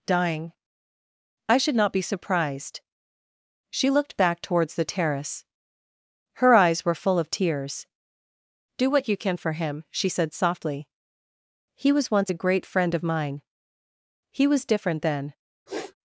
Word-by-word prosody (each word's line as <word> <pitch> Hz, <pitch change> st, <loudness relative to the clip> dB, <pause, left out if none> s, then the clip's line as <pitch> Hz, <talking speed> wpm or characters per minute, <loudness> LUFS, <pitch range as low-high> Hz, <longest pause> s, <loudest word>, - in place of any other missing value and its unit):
"Dying?" 170 Hz, -3 st, -1 dB, 0.9 s
"I 230 Hz, +3 st, +6 dB
should 275 Hz, 0 st, +1 dB
not 210 Hz, -3 st, +3 dB
be 190 Hz, -, +1 dB
surprised." 175 Hz, -7 st, -3 dB, 0.9 s
She 265 Hz, -, +1 dB
looked 290 Hz, +1 st, 0 dB
back 170 Hz, -3 st, +2 dB
towards 170 Hz, -4 st, -1 dB
the 165 Hz, -, 0 dB
terrace. 150 Hz, -5 st, -3 dB, 0.9 s
Her 255 Hz, -1 st, +7 dB
eyes 170 Hz, -5 st, +5 dB
were 170 Hz, -1 st, +1 dB
full 185 Hz, +1 st, +1 dB
of 160 Hz, -2 st, -3 dB
tears. 145 Hz, -8 st, -2 dB, 0.9 s
"Do 260 Hz, +1 st, +2 dB
what 280 Hz, -2 st, +2 dB
you 210 Hz, -, +2 dB
can 190 Hz, -3 st, -2 dB
for 160 Hz, -2 st, -3 dB
him," 155 Hz, -1 st, -5 dB
she 190 Hz, -, -1 dB
said 165 Hz, -4 st, -2 dB
softly. 160 Hz, -5 st, -2 dB, 0.9 s
"He 280 Hz, 0 st, +3 dB
was 285 Hz, -5 st, +1 dB
once 200 Hz, -2 st, +2 dB
a 180 Hz, -1 st, -4 dB
great 185 Hz, 0 st, +2 dB
friend 180 Hz, -2 st, 0 dB
of 170 Hz, -, -2 dB
mine. 150 Hz, -4 st, -3 dB, 0.9 s
He 275 Hz, 0 st, +2 dB
was 285 Hz, -2 st, +2 dB
different 180 Hz, -8 st, -1 dB
then! 145 Hz, -3 st, -2 dB
175 Hz, 145 wpm, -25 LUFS, 160-205 Hz, 0.9 s, Her